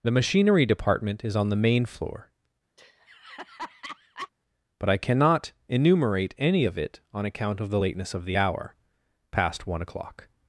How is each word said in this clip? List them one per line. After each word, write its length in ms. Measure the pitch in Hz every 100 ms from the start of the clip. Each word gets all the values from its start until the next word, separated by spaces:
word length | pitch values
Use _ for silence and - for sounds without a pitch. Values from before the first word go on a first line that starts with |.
The 80 | 117
machinery 540 | 123 120 190 202 196
department 580 | 120 107 - 95 104 104
is 120 | 113
on 140 | 104 104
the 120 | 104
main 240 | 113 120
floor, 460 | 120 - - - - _ _ _ _ _ - _ _ - - - - - 330 _ 269 - _ - - _ _ _ _ _
but 100 | 98
I 120 | 98
cannot 520 | - 123 151 165 - _ -
enumerate 680 | 123 156 180 123 95 95 -
any 280 | 143 185
of 140 | 113 87
it 220 | 76 - _
on 120 | 104
account 360 | 101 - 104 101
of 80 | 101
the 100 | 101
lateness 380 | 95 90 95
of 100 | 95
the 140 | 87 92
hour 400 | 98 78 60 _ _ _ _ _ _
(past 340 | - 85 - -
one 160 | 85
o'clock). 460 | 87 - - - - _